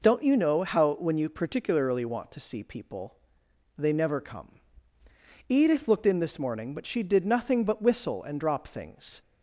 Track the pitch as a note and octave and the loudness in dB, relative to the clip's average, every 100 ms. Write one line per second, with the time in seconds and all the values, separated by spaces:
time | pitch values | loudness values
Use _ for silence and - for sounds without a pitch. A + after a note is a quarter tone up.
0 | A3 A#3+ C#4+ C#4 D#3 D3+ F#3 F3 D3+ D3 | 4 4 2 4 4 2 0 4 4 2
1 | E3+ D#3 D3+ - E3 B2+ - D#3+ C3 B2 | 0 0 -2 -2 -2 -2 0 2 2 0
2 | A#2 A2+ - - - A2+ G2 A#2 - G2+ | -2 -6 -8 -16 -10 -10 -10 -14 -12 -12
3 | G2 _ _ _ _ _ _ - D3+ D3+ | -12 _ _ _ _ _ _ -2 0 2
4 | D#3+ C#3+ - G#2+ - _ _ - _ _ | 0 -2 -6 -16 -16 _ _ -20 _ _
5 | - _ - - _ C4 D#4+ D4+ - G#3+ | -20 _ -20 -20 _ 2 4 2 2 2
6 | G#3+ F3+ E3 - C3 A2 A#2 D3 - A#3+ | 2 2 -2 -4 -6 -6 -8 -10 -6 -6
7 | F#3 G3 F#3 A#3+ A#3+ B3 G#3 G#3+ A3 A#3 | 2 2 2 -2 2 0 0 0 0 0
8 | - G2 C3 D3 D#3 C#3+ - - D#2+ - | -4 -6 -6 -4 -2 -2 -6 -12 -12 -16
9 | - - _ _ | -20 -20 _ _